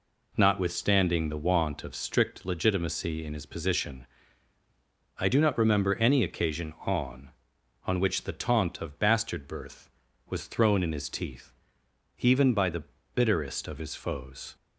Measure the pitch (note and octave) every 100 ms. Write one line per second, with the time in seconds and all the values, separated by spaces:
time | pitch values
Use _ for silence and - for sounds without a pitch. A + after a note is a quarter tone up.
0 | _ _ _ - G2 G2 F2+ - - G2+
1 | F2+ F2 D#2 D2+ D#2+ F2+ D#2 D2 C#2 -
2 | - - A2 - F#2 F2+ A2+ F#2+ E2+ -
3 | F2 D#2+ D#2 D2+ - F2 E2+ F2 D2 C2
4 | B1 _ _ _ _ _ _ _ _ _
5 | _ - F#2+ C3+ D#3 - A2+ G#2 G2 G2
6 | A#2 C#3+ F2+ - E2 D#2 D#2+ - - F2+
7 | C2+ A#1+ C#2 _ _ _ _ _ - F#2
8 | F#2 - - E2 - A#2+ F2+ - D#2+ D2
9 | G#2 A2 - E2 C2+ D#2 C#2 - - _
10 | _ _ _ F2+ - - A2 G2+ E2+ D#2
11 | - - F2 B1+ - _ _ _ _ _
12 | _ _ B2 B2+ C3+ G#2 F#2 E2 - _
13 | _ - A#2 F2+ C#2+ - - D2 D#2 -
14 | F#2 C#2+ C2 C2 - - _